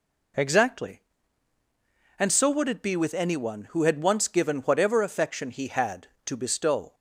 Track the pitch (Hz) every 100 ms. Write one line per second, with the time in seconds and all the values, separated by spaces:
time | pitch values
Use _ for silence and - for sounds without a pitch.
0 | _ _ _ - 139 170 247 - 95 98
1 | _ _ _ _ _ _ _ _ _ _
2 | _ _ 196 - 277 285 285 202 202 180
3 | 156 175 175 160 113 107 101 165 156 147
4 | 175 214 - 175 151 143 131 143 202 233
5 | 202 - 156 - 135 120 131 - 120 90
6 | - _ - 123 120 - 156 127 85 _